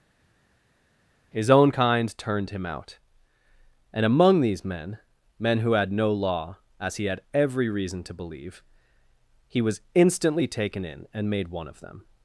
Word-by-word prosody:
His 110 +2 -3
own 140 +1 +9
kind 120 -5 +1
turned 105 -4 -4
him 95 -3 -8
out. 80 -2 -11 0.9
And 110 0 -1
among 175 +10 +6
these 105 -8 -1
men 95 +4 -9 0.4
men 115 +1 +1
who 115 0 +1
had 100 -3 +2
no 105 +1 +1
law, 95 -3 -3 0.2
as 95 -2 -6
he 105 - -4
had 95 -2 -3
every 130 -4 +1
reason 95 -4 -5
to 85 - -14
believe 85 -2 -14 0.9
he 125 - -2
was 110 -1 -2
instantly 175 -3 +4
taken 105 -5 -5
in 75 -5 -13
and 105 -1 -4
made 100 -4 -3
one 85 -2 -10
of - - -20
them. - - -19
105 Hz, 155 wpm, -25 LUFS, 95-120 Hz, 0.9 s, own